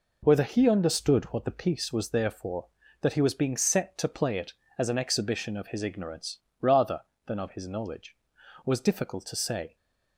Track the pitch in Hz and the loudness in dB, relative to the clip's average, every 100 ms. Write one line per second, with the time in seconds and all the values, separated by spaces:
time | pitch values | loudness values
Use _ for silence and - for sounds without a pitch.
0 | _ _ - 147 131 - 254 208 165 - | _ _ 4 6 4 4 6 6 2 2
1 | - 127 - 113 - - 175 - - 113 | 4 4 2 -6 -6 -2 -2 -2 -2 -4
2 | 104 117 110 - 101 90 - _ _ _ | -2 0 -2 -4 -8 -8 -10 _ _ _
3 | 147 151 139 - 143 123 - 190 - - | -2 2 2 2 -2 0 0 0 -2 -4
4 | - - 139 98 87 - _ - 117 120 | -6 -2 -2 -2 -6 -14 _ -4 -2 -2
5 | 127 - 104 110 - 101 - 107 104 98 | -2 -2 -2 -4 -4 -8 -6 -6 -6 -6
6 | 85 82 - - _ _ 123 135 120 80 | -10 -10 -12 -14 _ _ 4 4 4 -4
7 | _ _ - 107 92 - 92 101 104 73 | _ _ -8 -6 -6 -8 -8 -8 -8 -10
8 | - _ _ _ - - - 131 - - | -16 _ _ _ -20 -8 -2 0 0 -2
9 | - 95 - - - 107 80 _ _ _ | -6 -8 -8 -8 -4 -6 -6 _ _ _
10 | _ | _